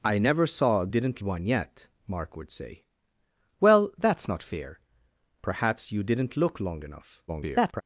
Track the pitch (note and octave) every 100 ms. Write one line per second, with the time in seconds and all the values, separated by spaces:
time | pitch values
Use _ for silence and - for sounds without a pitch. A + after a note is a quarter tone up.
0 | A2 G#2 A#2 D#3 E3 - C3 G#2 F#2 A2+
1 | C3 B2 G2 F2+ F#2 B2 - - - _
2 | - - - D#2+ D#2 - A#1+ - _ _
3 | _ _ _ _ _ _ G3+ G#3+ G#3 -
4 | A3+ F#3 - F2 - E2 C#2 D#2 _ _
5 | _ _ _ _ - G2 A#2 A2 - G#2
6 | G2+ A#2 C3 - E3 - F#2+ E2 D2 C#2
7 | - - - D#2+ D2+ C#2+ A#3+ -